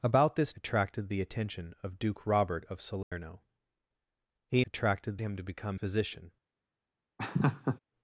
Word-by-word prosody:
About 130 +5 +7
this 155 -3 +3
attracted 100 -1 0
the 100 -1 0
attention 95 -4 -4
of 95 -1 -8
Duke 105 -1 -2
Robert 100 -5 +3
of 95 -1 -8
Salerno. 90 -4 -7 1.1
He 125 - +5
attracted 105 -3 0
him 105 -3 -3
to 95 - -7
become 95 +1 -5
physician. 95 -3 -2
100 Hz, 120 wpm, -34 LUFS, 95-110 Hz, 1.1 s, About